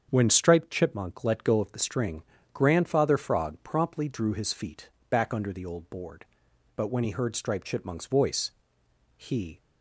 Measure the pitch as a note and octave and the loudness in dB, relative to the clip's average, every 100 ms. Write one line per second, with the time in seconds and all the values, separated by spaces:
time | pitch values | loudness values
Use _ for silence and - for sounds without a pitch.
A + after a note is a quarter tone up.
0 | _ C3 A#2 - - E3 - - E3 A2 | _ 4 6 4 6 4 4 0 0 0
1 | F2+ - A#2 A2 - A2 F#2+ - - C3+ | -8 -4 -2 0 2 2 0 -6 -6 -4
2 | G#2 D#2+ - _ _ - C3+ E3+ E3+ D#3+ | -4 -6 -14 _ _ 2 4 4 2 2
3 | D3+ C#3 - F#2+ D2+ D#2 - D#3 E3 - | 2 2 2 -2 -2 -10 -4 -2 -2 -4
4 | D3+ - G#2+ G#2+ G#2 - G2+ - - _ | -6 -2 -2 -2 -6 -6 -10 -12 -20 _
5 | _ A#2+ A2+ A2 G2+ F#2 F2+ E2+ E2 F#2 | _ 0 0 -4 -4 -8 -8 -10 -10 -12
6 | F2 D#2+ - _ _ _ _ - G#2+ B2 | -12 -14 -20 _ _ _ _ -6 -2 -2
7 | A#2 G2+ A#2+ - - G2 - A#2+ F#2+ E2 | -2 -2 -4 -4 -4 -4 -4 -6 -6 -12
8 | - C3+ G#2+ - - _ _ _ _ _ | -2 2 2 -2 -8 _ _ _ _ _
9 | _ _ - B2+ E2+ D#2+ _ _ | _ _ -6 -4 -4 -12 _ _